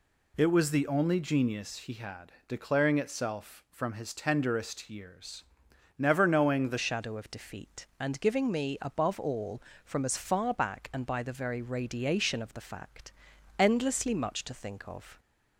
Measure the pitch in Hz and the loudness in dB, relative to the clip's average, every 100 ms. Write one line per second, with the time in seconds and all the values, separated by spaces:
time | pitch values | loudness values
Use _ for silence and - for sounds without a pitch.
0 | _ _ _ - 160 170 151 151 143 139 | _ _ _ 0 4 6 4 2 2 2
1 | 160 180 151 143 120 104 101 - - 110 | 2 0 2 2 2 0 -8 -12 -12 -10
2 | 107 90 87 - _ 123 - 143 151 147 | -10 -12 -16 -20 _ -10 2 4 6 4
3 | - - 117 107 - - _ - 123 107 | 0 -4 -4 -4 -10 -20 _ -6 -6 -4
4 | 113 - 151 151 127 113 110 - - 104 | -10 -4 2 2 4 0 -2 -12 -12 -14
5 | 92 92 - - _ _ _ _ _ - | -14 -16 -16 -16 _ _ _ _ _ 0
6 | 143 156 190 156 147 139 127 120 - 117 | 2 6 6 6 6 4 2 0 -2 -2
7 | 113 110 - 117 - 104 - - - _ | -4 -8 -10 -14 -12 -12 -12 -16 -20 _
8 | 135 135 214 254 269 165 139 139 143 - | -4 0 0 2 0 0 -2 -4 -4 0
9 | 160 196 151 120 101 113 - - - 147 | 0 0 -4 -4 -4 -8 -14 -20 -4 -2
10 | 131 - - 185 240 240 113 98 - 131 | 0 -2 0 0 2 0 -2 -2 -8 -6
11 | 123 127 123 127 127 120 120 127 120 120 | -4 -4 -4 -6 -4 -4 -4 -4 -4 -2
12 | 127 190 - 120 110 - - 95 - - | 0 0 0 -2 -6 -10 -12 -14 -14 -18
13 | - - - - - - 202 233 262 - | -20 -20 -20 -20 -16 4 4 6 2 0
14 | 254 202 110 - - - 104 98 - 92 | 0 0 -2 -6 -10 -10 -10 -10 -12 -12
15 | - - _ _ _ | -14 -20 _ _ _